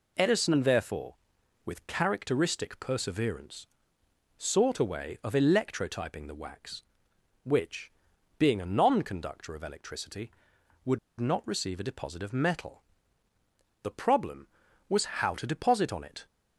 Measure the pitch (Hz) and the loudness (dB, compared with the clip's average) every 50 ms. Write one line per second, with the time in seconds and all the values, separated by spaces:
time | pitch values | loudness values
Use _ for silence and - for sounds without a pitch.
0 | _ _ _ - 185 220 233 - - - 156 143 123 135 127 117 - - 104 78 | _ _ _ 0 2 4 4 2 4 4 4 4 6 6 4 4 2 0 -6 -6
1 | 64 64 - _ _ _ _ _ _ _ _ _ _ - 87 - _ - - - | -6 -10 -14 _ _ _ _ _ _ _ _ _ _ -8 -8 -8 _ -8 -2 0
2 | - 196 202 - - - 131 127 170 175 - - - - - - - - 131 123 | 0 0 0 -2 -2 -2 2 2 2 0 0 -4 -6 -8 -8 -12 -4 -4 -4 -2
3 | - 104 87 104 113 117 82 69 71 - - - - _ _ _ _ _ _ _ | -2 -4 -4 -2 -2 -2 -4 -6 -10 -16 -18 -18 -18 _ _ _ _ _ _ _
4 | _ _ _ _ _ _ _ _ - - - 185 240 262 - - 135 95 85 73 | _ _ _ _ _ _ _ _ -6 0 2 4 4 4 2 0 -2 -2 -2 -6
5 | 69 76 87 - - 113 107 139 139 147 180 214 - - - - 98 85 - - | -6 -8 -10 -8 -6 0 2 4 6 6 6 4 2 0 -6 -6 -6 -4 -4 -6
6 | 82 80 - - 73 73 73 76 78 67 69 _ - - - - _ _ _ _ | -8 -8 -10 -10 -10 -10 -10 -10 -12 -12 -14 _ -16 -16 -16 -16 _ _ _ _
7 | _ _ _ _ _ _ _ _ _ 127 143 123 85 - - - - - _ _ | _ _ _ _ _ _ _ _ _ 0 2 2 2 -2 -10 -14 -14 -16 _ _
8 | _ _ _ _ _ _ _ _ 156 147 117 98 90 90 95 123 180 247 277 214 | _ _ _ _ _ _ _ _ 4 4 4 2 0 0 4 4 6 6 6 4
9 | 151 - 101 85 76 71 - - - - 80 76 82 76 69 - - - 76 - | 2 0 -6 -6 -6 -8 -10 -10 -12 -12 -10 -8 -8 -10 -12 -12 -12 -12 -10 -10
10 | - - - 98 110 - _ _ _ _ _ _ _ _ _ _ _ 127 131 120 | -10 -10 -10 -10 -10 -10 _ _ _ _ _ _ _ _ _ _ _ 0 0 0
11 | _ _ _ - 120 127 165 220 - - 104 - - 98 90 87 98 127 - - | _ _ _ -4 0 0 0 0 -2 -4 -4 -4 -2 -4 -4 -4 -6 -6 -6 -6
12 | - 71 85 87 98 104 120 127 147 175 170 - - - - _ _ _ _ _ | -8 -8 -6 -8 -8 -4 -2 0 0 0 0 -2 -8 -14 -16 _ _ _ _ _
13 | _ _ _ _ _ _ _ _ _ _ _ _ _ _ _ _ - 101 - - | _ _ _ _ _ _ _ _ _ _ _ _ _ _ _ _ -8 -8 -8 -2
14 | - - 262 262 160 82 71 71 71 _ _ _ _ _ _ _ _ _ 196 214 | 4 4 4 4 2 -4 -10 -12 -16 _ _ _ _ _ _ _ _ _ 2 2
15 | - - - - - 95 92 - - 123 160 - - 240 247 208 - 104 98 80 | 2 0 -2 0 0 0 0 -2 -4 -4 -4 0 2 2 4 4 2 0 -2 -8
16 | 71 - - - - _ _ _ _ _ _ | -8 -10 -14 -16 -18 _ _ _ _ _ _